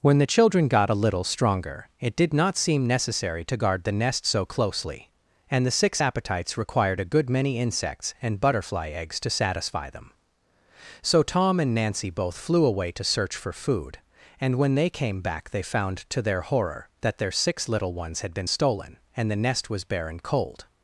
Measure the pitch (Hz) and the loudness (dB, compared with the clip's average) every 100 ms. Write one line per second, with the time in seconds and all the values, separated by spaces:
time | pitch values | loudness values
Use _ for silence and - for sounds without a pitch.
0 | 143 143 139 - 226 180 143 113 101 104 | 6 6 6 6 6 6 4 4 4 2
1 | 107 92 92 - 117 92 80 71 - _ | 2 0 -4 0 2 2 -4 -12 -16 _
2 | 123 - 170 147 185 - - 147 123 123 | -6 0 2 4 2 0 0 2 2 2
3 | - - 92 82 85 117 104 95 95 101 | 0 -2 -4 -4 -4 0 2 2 0 0
4 | 120 - - 107 92 - 107 - - - | 0 0 -2 -2 -2 0 -2 -2 -8 -10
5 | - _ _ _ _ 131 127 - 208 - | -16 _ _ _ _ 2 2 2 2 2
6 | 139 120 - 90 87 - 107 131 98 95 | 0 0 -4 -4 -4 -6 -2 2 2 0
7 | 92 151 131 131 139 120 120 - 85 - | 0 0 2 0 0 0 -2 -2 -6 -6
8 | - - 120 101 139 117 - 95 80 78 | -10 -6 -4 2 2 2 -2 -6 -4 -8
9 | 80 - 117 - 101 92 - 92 - - | -8 -6 -4 0 0 -2 -4 -6 -8 -14
10 | 117 _ _ _ _ _ _ - - - | -20 _ _ _ _ _ _ -20 -20 -8
11 | - 170 147 180 190 185 139 113 110 98 | 2 4 4 2 2 2 2 2 0 -2
12 | 98 87 90 - - 170 143 98 87 - | -6 -4 -4 -4 0 4 4 2 -4 -4
13 | - - 98 - 95 - - 110 67 - | -2 -2 -2 -4 -8 -6 -2 -2 -4 -16
14 | _ _ - _ 131 127 139 135 175 - | _ _ -20 _ 0 2 2 2 0 -2
15 | 123 95 90 80 - 104 - 117 98 92 | -4 -2 -4 -6 -6 -6 -2 -2 -2 -4
16 | - - 107 92 - 135 90 69 - _ | -4 -2 0 -2 0 0 0 -6 -16 _
17 | 113 - 98 - - - - 110 92 87 | -4 -2 -4 0 -2 -2 -2 -2 -2 -4
18 | 82 82 101 85 90 - 143 101 - - | -8 -6 -6 -6 -4 0 2 0 -6 -20
19 | _ - 110 104 120 123 - 104 - 90 | _ -4 -2 0 0 -2 -4 -8 -4 -4
20 | 80 85 - 139 95 - - _ | -4 -8 -2 -2 -2 -8 -20 _